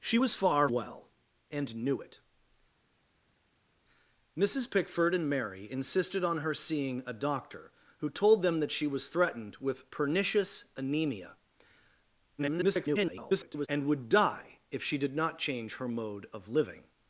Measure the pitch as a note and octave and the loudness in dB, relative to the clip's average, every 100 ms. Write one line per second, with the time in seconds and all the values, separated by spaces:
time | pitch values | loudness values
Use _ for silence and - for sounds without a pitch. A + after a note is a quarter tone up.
0 | - A#3 B3+ - F#3+ D3 C#3+ A#2+ G#2 - | 4 4 4 4 4 4 4 2 -4 -12
1 | - _ _ _ _ D3 C3 A2+ B2+ B2 | -18 _ _ _ _ -6 -4 -4 -2 -2
2 | - - _ _ _ _ _ _ _ _ | -6 -18 _ _ _ _ _ _ _ _
3 | _ _ _ _ _ _ _ _ _ _ | _ _ _ _ _ _ _ _ _ _
4 | _ _ _ - G3+ C4+ A#3+ G3+ D#3+ - | _ _ _ 0 2 2 0 0 0 0
5 | E3+ F3+ D3+ C#3 A2 F#2 G#2 C3 C3 F#3 | 2 2 0 -2 -4 -8 -8 -2 2 2
6 | F3 F#3+ F3 D#3+ D#3 C#3+ - D#3 C3+ B2+ | 0 0 0 0 -2 2 2 2 -2 -4
7 | C3 A2 C#3+ C#3 - D#2+ - _ _ _ | -8 -4 -2 -2 -6 -16 -16 _ _ _
8 | D3+ - G#3 G#3+ F3 E3 D3 - D3 C#3 | -6 2 6 6 4 2 0 0 0 -2
9 | - F3 F3 A#2+ G#2+ - C3+ B2 - - | -2 2 2 0 -10 -6 -4 -4 -10 -4
10 | C#3+ F3 F#3+ G#3 F#3 - - - C3+ D3+ | 0 0 2 2 2 0 0 -8 -4 -2
11 | D#3 G#2 E2+ - _ _ - _ _ _ | -2 -4 -10 -20 _ _ -20 _ _ _
12 | _ _ _ - C#3+ E3 F3+ F#3+ D3 D3 | _ _ _ -4 -2 2 2 2 0 0
13 | F3+ - - F#3+ - D3 C#3+ C#3+ C#3 C#3+ | 0 -4 -2 -2 -2 -6 -2 -2 0 -2
14 | A#2 G#3 F3+ F2 - - _ C#3 - D3 | 4 4 4 0 -14 -20 _ -6 -4 -2
15 | C#3 C#3+ D#3+ D3+ - B2+ A2 - B2+ A#2 | -2 0 -2 -2 -4 -4 -6 -6 -4 -4
16 | A2 G2+ G#2 A2 G2 C#3 A2 E2 - _ | -4 -8 -12 -14 -2 0 0 -6 -20 _